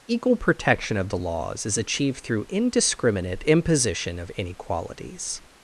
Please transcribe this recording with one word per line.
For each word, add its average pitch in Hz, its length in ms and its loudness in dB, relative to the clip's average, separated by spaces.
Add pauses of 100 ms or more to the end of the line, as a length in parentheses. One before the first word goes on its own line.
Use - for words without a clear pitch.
Equal 240 280 4
protection - 600 2
of 95 120 0
the 95 80 -2
laws 82 500 -4
is 104 120 -2
achieved 139 460 -2
through 107 240 -2
indiscriminate 113 960 0
imposition 143 760 2
of 87 140 -10
inequalities. - 1080 -6 (220)